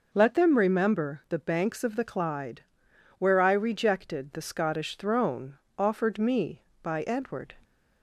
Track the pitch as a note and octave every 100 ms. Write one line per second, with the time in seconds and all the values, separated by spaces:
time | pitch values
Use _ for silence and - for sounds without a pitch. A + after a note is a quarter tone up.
0 | _ G3+ A3+ E4 F4 C4 F#3+ F#3 G3+ G#3
1 | D3 D3 _ E3 - E3 G3+ - A#3+ G#3+
2 | A#3 G3 E3 D3 C3+ A#2 _ _ _ _
3 | _ _ F#3 F#3+ F#3 G3+ A3+ G#3+ A3 F#3+
4 | - D3 C#3 D#3+ - - D#3+ D#3 D3+ -
5 | G3 A#3 G3+ A#2+ C3 C#3+ _ - G3+ A3
6 | A3 G#3 A3 B3+ D#3+ D#3+ _ _ E3+ D#3
7 | - B3 C4 C#3 - - _ _ _ _